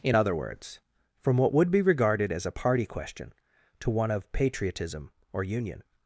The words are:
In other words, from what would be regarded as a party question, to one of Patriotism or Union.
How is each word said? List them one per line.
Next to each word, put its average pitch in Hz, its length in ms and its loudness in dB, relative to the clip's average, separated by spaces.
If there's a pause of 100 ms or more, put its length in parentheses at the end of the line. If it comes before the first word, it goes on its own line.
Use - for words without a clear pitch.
In 127 140 0
other 104 220 4
words, - 440 -8 (420)
from 127 160 2
what 127 160 4
would 170 180 4
be 202 100 4
regarded 110 500 2
as 82 140 -4
a 90 60 -2
party 123 340 0
question, - 480 -12 (460)
to - 120 -2
one 110 200 0
of 101 220 -4
Patriotism 87 800 -4 (220)
or 95 100 -4
Union. 101 400 -6 (220)